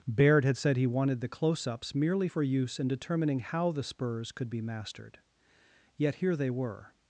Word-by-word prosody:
Baird 140 Hz, +4 st, +7 dB
had 135 Hz, -2 st, +3 dB
said 140 Hz, 0 st, +2 dB
he 130 Hz, 0 st, +3 dB
wanted 130 Hz, 0 st, +1 dB
the 125 Hz, -, -3 dB
close 160 Hz, +2 st, -1 dB
ups 120 Hz, +3 st, -6 dB
merely 175 Hz, +7 st, +2 dB
for 165 Hz, -3 st, -1 dB
use 130 Hz, -3 st, 0 dB
in 135 Hz, -3 st, 0 dB
determining 145 Hz, +1 st, -1 dB
how 165 Hz, +9 st, -1 dB
the 140 Hz, -3 st, -3 dB
spurs 115 Hz, -2 st, -6 dB
could 130 Hz, -4 st, -7 dB
be 115 Hz, -1 st, -5 dB
mastered, 110 Hz, -2 st, -9 dB, 0.8 s
yet 150 Hz, -1 st, 0 dB
here 185 Hz, -2 st, +1 dB
they 140 Hz, -4 st, -1 dB
were. 125 Hz, -5 st, -6 dB
135 Hz, 195 wpm, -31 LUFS, 125-150 Hz, 0.8 s, Baird